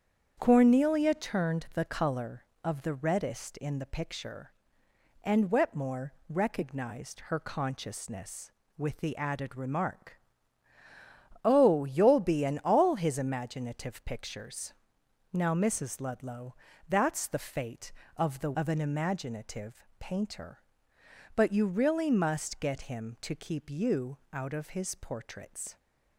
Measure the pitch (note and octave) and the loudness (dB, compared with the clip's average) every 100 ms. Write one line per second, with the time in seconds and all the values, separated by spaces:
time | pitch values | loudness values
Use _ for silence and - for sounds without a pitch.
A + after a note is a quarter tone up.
0 | _ _ _ _ - A#3+ B3 B3 D4+ D#4 | _ _ _ _ 6 8 10 8 4 4
1 | D4+ D4+ - G3 E3 E3 - - E3 - | 2 2 -2 -2 0 -2 -4 -4 -4 0
2 | D#3 B2+ A#2+ A#2+ _ _ E3 D3 D#3+ C#3 | 0 0 -6 -10 _ _ -4 -4 -4 -2
3 | D#3 F#3+ C3 - - - D3 C#3 C3 - | 0 0 -2 -6 -12 -10 -6 -6 -6 -8
4 | E3 - A#2 G#2+ - _ _ _ _ _ | -8 -10 -12 -14 -18 _ _ _ _ _
5 | _ _ - G#3+ G3 A#3 D#4+ D3 C3+ C3 | _ _ 2 2 4 2 2 0 -4 -4
6 | C3+ - - E3+ A3 - D3 C3+ A#2+ A#2 | -8 -12 -6 -2 0 -2 -6 -6 -8 -10
7 | D3+ - - D#3 - - C3+ C3 A2 - | -14 -16 -6 -6 -4 -4 -4 -4 -10 -10
8 | - G2 - - - _ _ - D3 - | -10 -10 -10 -14 -16 _ _ -6 -6 -4
9 | D#3+ B2+ C#3+ C#3 C3+ B2+ C3 D3+ F3+ - | -6 -4 -6 -4 -6 -6 -4 -2 -2 -6
10 | - - _ _ _ _ _ _ - - | -20 -20 _ _ _ _ _ _ -20 -20
11 | - - _ - D#3+ C#4 B3+ D#3 C#3 C3+ | -20 -20 _ -2 4 8 8 6 0 6
12 | G#3+ C#4+ F3+ D#3 C#3 D3 D#3+ A#3 F4+ B3+ | 8 8 4 2 2 0 4 6 6 4
13 | E3 C3+ C3+ C3 B2 C3+ B2 A#2 B2+ - | 0 0 -2 -4 -6 -8 -8 -8 -10 -8
14 | - B2 - G#2 A2+ - - _ _ _ | -8 -8 -8 -12 -12 -12 -12 _ _ _
15 | _ _ _ F3+ E3+ E3 G#3+ - C3+ - | _ _ _ 0 2 2 2 0 -6 -6
16 | C3+ B2 B2+ A#2+ B2+ - - - - F#3+ | -8 -8 -10 -10 -14 -16 -20 -20 0 2
17 | C#4 - - - - - A#2 - - - | 2 0 -6 -6 -4 -8 -8 -10 -16 -16
18 | - - D#3+ C3 D3+ C#3 D#3+ D#3 D3 D3 | -18 -2 -2 0 -4 -2 -2 0 0 -2
19 | E3 G3 C3 A2 - - G#2 - - _ | -2 -2 -6 -10 -10 -10 -12 -14 -20 _
20 | - F#3 G#3+ - D#2+ - _ _ _ _ | -8 -4 -4 -8 -14 -18 _ _ _ _
21 | - - - - G#3+ G3+ G#3 F3+ C#4 D#4+ | -20 -20 -6 2 4 4 2 4 2 2
22 | D#4+ A3 D#3+ D#3 - - D3 C3 - A#2+ | 2 4 2 0 -6 -4 -4 -4 -8 -8
23 | A2 A#2 - D3+ - D#3 - C#3+ A#3+ D#3+ | -8 -10 -8 -8 -6 -8 -6 -4 0 0
24 | B2+ C#3+ _ C#3+ C3+ D3 D3+ F#3+ F#3 - | -2 -12 _ -8 -6 -8 -8 -8 -8 -10
25 | - A#2 - - - - - - _ _ | -10 -10 -10 -16 -16 -14 -14 -16 _ _
26 | _ | _